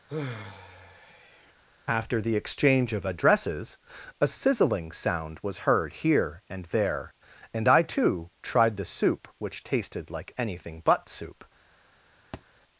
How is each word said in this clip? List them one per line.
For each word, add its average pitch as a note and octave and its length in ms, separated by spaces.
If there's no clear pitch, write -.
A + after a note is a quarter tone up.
After A2+ 320
the A2 160
exchange C3 560
of F#2+ 140
addresses, F#2+ 720
a D3 60
sizzling A2+ 640
sound E2 500
was G2 240
heard F#2+ 300
here G2 520
and F#2+ 200
there, E2+ 480
and A2 160
I C#3 140
too A2 480
tried A2+ 340
the F#2+ 80
soup - 420
which - 240
tasted - 480
like D#2+ 260
anything E2+ 460
but - 260
soup. - 360